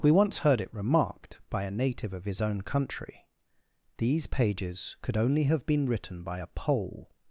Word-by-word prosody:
We 150 - +6
once 200 +6 +6
heard 140 -8 +4
it - - -8
remarked 120 +10 0
by - - -1
a 100 0 -4
native 120 -1 -2
of 95 0 -9
his 100 +1 +1
own 105 -2 -1
country: 140 +6 -4 0.7
"these 145 +7 +3
pages 95 -7 -1
could 125 - -3
only 130 +8 +3
have 150 -1 +1
been 150 -2 +2
written 100 -8 -3
by 90 0 -6
a 90 - -8
Pole." - - -3
115 Hz, 180 wpm, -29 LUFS, 100-145 Hz, 0.7 s, We